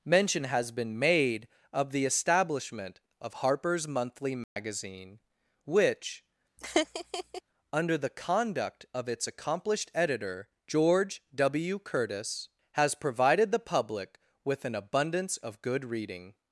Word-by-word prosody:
Mention 175 -1 +5
has 120 -3 0
been 115 -2 -5
made 125 -7 +4 0.2
of 140 0 -1
the 140 -1 +1
establishment 135 - +2 0.2
of - - -10
Harper's 155 +5 +1
Monthly 130 0 -3
Magazine, 105 -4 -8 0.5
which, 485 +2 +2 1.5
under 165 +2 +2
the 155 - -3
conduct 205 +5 -1
of 125 -1 -5
its 115 - -1
accomplished 180 +7 -2
editor, 110 - -1 0.2
George 175 +5 +3
W. 150 +8 +1
Curtis, 475 - -3 0.2
has 150 -1 +3
provided 145 - +4
the 235 - +3
public - - -2 0.3
with 140 0 -2
an 130 -4 -4
abundance 155 - 0
of 115 -1 -11
good 130 +2 -2
reading. 105 -5 -7
140 Hz, 115 wpm, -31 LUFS, 120-175 Hz, 1.5 s, Mention